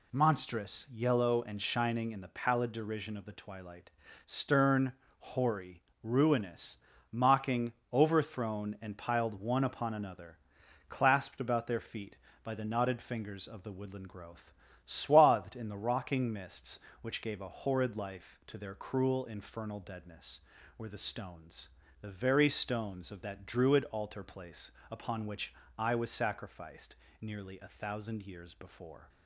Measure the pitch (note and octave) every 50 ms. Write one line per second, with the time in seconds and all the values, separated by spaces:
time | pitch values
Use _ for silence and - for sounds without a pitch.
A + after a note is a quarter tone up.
0 | _ _ - C3+ D3+ D#3 D3+ - - - B2 A2 G2+ G2+ - - - - B2 A2
1 | A#2 B2 B2 A#2+ A#2+ A#2+ A#2+ A#2+ A#2 - G#2 G2 - - - A#2+ A#2+ A#2+ A2+ A2+
2 | A2+ A2+ A2 G2 F#2+ F#2 _ - - B2+ B2 A#2+ B2 A#2 G#2+ A2+ A2 G#2 A2 G#2+
3 | G2 A2 G#2+ G#2 G2 G#2 G2 - - - G2 F#2+ F#2 F2 F2 F2 - - _ _
4 | - - - - _ - - - - - D3 C#3 C3+ C#3 C3+ C3 C3+ C3 - _
5 | _ _ _ _ - - - C3 B2+ A#2+ G#2+ G2 F#2 F2+ F2+ F2 _ _ _ _
6 | - A2+ A#2+ C3+ D3 D#3+ D3+ A#2+ G2+ F2+ E2 - - - - - _ _ - -
7 | _ _ - A#2 B2+ B2+ C3+ C3 - - B2+ A#2+ A#2 A#2 - _ _ _ - C3
8 | D#3 D#3 E3 D#3+ C#3+ - - C3 A#2 A2 A2 G#2 G#2 G#2 G#2 - A2+ G#2+ G2+ -
9 | - - A#2+ A#2+ A#2 A2+ G#2+ F#2+ G2 A#2 B2 C3 C3+ B2 - - A#2+ A2+ A2 G#2+
10 | G2+ F#2+ F2+ - F2 E2 E2 _ _ _ _ _ _ - - _ _ _ - -
11 | C3+ C3+ C3+ C#3 - - - - C3 A2+ A#2+ A#2 - - A#2+ A2 - - - A2
12 | G2 G2 - _ _ - - _ _ A2+ A2 G2+ G#2+ G#2+ A2+ A#2 B2 B2+ B2 A2+
13 | - - B2 A2+ G#2+ G#2 G2+ G2 - - A2+ G2+ F2+ A2+ F#2+ F#2+ G2+ G2 F#2+ G2
14 | F#2+ F#2+ - F#2 F2 E2+ E2+ - - - - _ _ - - _ _ - - -
15 | - - D3 D#3 D#3 C#3 A#2+ G#2+ F#2+ F#2+ - A#2+ A#2 G#2+ G#2 G2+ G#2 A#2+ B2 B2+
16 | B2 - C#3+ C3 B2+ A#2 A2 G2+ F#2 F2+ - - - - - - - - - -
17 | - A2+ - - - A2+ G#2+ F#2 G2 F#2 - - - C#3 C3+ C3 B2+ A#2+ G#2 G#2+
18 | G2+ G2 F#2+ F2+ - - - _ _ - - G2+ G2+ G2 G2 - - - - C3
19 | C3 C3 C3 C3 B2+ - A2 G#2 - - - A#2 A2 G#2+ G#2 G#2 F2+ - F#2+ F2+
20 | - F2 E2 E2+ - - - - - - - - - - _ - A2+ G#2+ G2 G2
21 | - - - - G#2 F#2 F2 E2 D#2+ E2 - - - - - - - - - _
22 | - G#2 F#2+ F2+ B2 B2+ C3+ C#3+ D3 C#3+ - - - - B2 A#2 A2 G2+ F#2 F2+
23 | F2 - G#2 F2 - G#2 G2 F#2+ G2 - - A#2+ B2+ C3+ C#3+ C#3+ C3+ - - G#2+
24 | G#2+ G#2 - G#2 F#2 - - F#2 F2+ E2+ E2 - - - _ - - - A2 -
25 | - - A2+ A2 G#2+ G#2 G#2 G2 - - - - - - - - A2 A#2 B2 A#2
26 | A#2 A2+ - - A#2+ G#2+ G2+ - - G2 - - E2+ D#2+ C#2 - - - - _
27 | - - _ _ A2 G#2+ G#2+ G#2 G2 F#2+ G2 - - F#2+ - - - G#2 G#2 G#2+
28 | G#2 A#2 A2+ A2 F#2+ G2 F2+ E2+ E2+ E2+ - _ - F#2 - - F2+ E2 D2+ -
29 | - - _ _ _